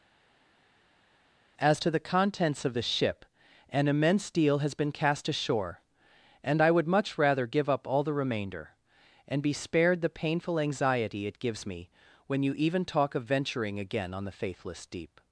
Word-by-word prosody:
As 150 +2 +4
to 170 - +1
the 160 -1 0
contents 180 -6 +1
of 140 -4 -1
the 120 - -2
ship, 110 - 0 0.4
an 140 +2 +1
immense 160 +8 +3
deal 145 -4 +3
has 145 -1 -1
been 150 0 -2
cast 145 0 0
ashore, 150 - -2 0.6
and 150 +4 +3
I 160 - +8
would 170 -1 +3
much 195 0 +1
rather 140 -3 +4
give 145 +5 -1
up 135 -4 0
all 140 +3 +2
the 155 - -2
remainder, 115 -10 -4 0.5
and 140 +3 -2
be 145 -1 +1
spared 170 +4 +2
the 165 - +1
painful 165 +1 -2
anxiety 130 -8 0
it 105 - -9
gives 115 -4 -5
me 90 -2 -11 0.3
when 135 0 -2
you 140 0 0
even 170 +5 0
talk 145 -4 +1
of 145 -6 -4
venturing 125 -6 -2
again 95 -2 -5
on 95 +1 -7
the 100 - -8
faithless 90 -1 -9
deep." - - -13
145 Hz, 170 wpm, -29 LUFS, 120-160 Hz, 0.6 s, I